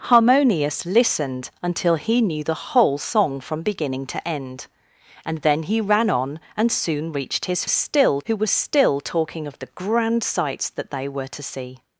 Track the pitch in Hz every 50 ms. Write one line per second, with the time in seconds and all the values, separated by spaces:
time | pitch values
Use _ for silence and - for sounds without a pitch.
0 | - - 247 233 226 233 254 277 294 254 196 156 147 147 - - - 175 190 226
1 | 247 - - - 147 135 127 127 127 - _ _ - 175 170 - - 175 170 151
2 | - - 233 247 233 190 156 151 147 - 156 - - - - - 208 147 139 147
3 | - - - 220 190 147 135 139 - - 160 156 165 208 196 - 156 135 131 131
4 | 135 - - 156 - 175 160 143 135 127 127 131 - _ _ _ _ _ _ _
5 | _ - - - _ 160 160 156 - 156 147 160 156 160 220 226 214 196 208 208
6 | 202 196 147 123 131 139 147 160 - - - - 226 233 - - - - 156 147
7 | 156 165 151 143 135 - - - - - 180 175 - - - - - - - 294
8 | 254 175 139 139 - - 226 190 214 202 - - - - - 294 247 170 139 143
9 | - - - 170 160 - - 165 151 147 131 _ 131 - _ - 180 202 226 233
10 | 226 226 233 233 - - - 190 156 143 123 - - - _ - - - - 135
11 | 135 139 135 139 131 135 - - 139 - - 135 127 127 127 123 _ _ _